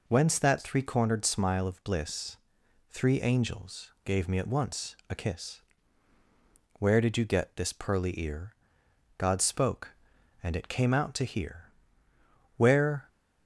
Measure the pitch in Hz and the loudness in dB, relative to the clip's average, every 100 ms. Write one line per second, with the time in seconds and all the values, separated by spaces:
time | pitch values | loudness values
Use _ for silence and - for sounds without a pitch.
0 | _ 120 156 - 143 135 - 135 131 123 | _ 4 4 2 2 2 0 -4 0 0
1 | 113 110 - - 95 92 92 92 - 87 | 2 2 0 0 0 2 -2 -4 -4 -2
2 | 76 - - - _ _ _ _ _ - | -2 -8 -12 -14 _ _ _ _ _ 0
3 | 127 135 120 127 113 101 95 - - _ | 0 2 2 2 0 -4 -12 -16 -18 _
4 | - 98 87 92 92 135 123 - - - | -2 -2 0 -2 0 -2 -2 -6 -10 -14
5 | _ 95 113 90 - - _ _ _ _ | _ -6 -4 -6 -10 -16 _ _ _ _
6 | _ _ _ _ _ _ _ _ 101 110 | _ _ _ _ _ _ _ _ 4 4
7 | 113 110 110 92 - - 90 - - 98 | 4 0 0 0 0 -6 -6 -6 -2 0
8 | 92 - 80 73 98 _ _ _ _ _ | 0 -4 -6 -6 -10 _ _ _ _ _
9 | _ - 92 95 - - 127 - - _ | _ -2 0 2 0 0 -2 -2 -12 _
10 | _ _ _ _ 90 82 - - 123 131 | _ _ _ _ -4 -4 -4 0 2 2
11 | 151 - 127 - 76 87 - _ _ _ | -2 -4 -4 -4 -6 -10 -20 _ _ _
12 | _ _ _ _ _ - 120 139 147 143 | _ _ _ _ _ 4 6 6 2 -2
13 | - _ _ _ | -10 _ _ _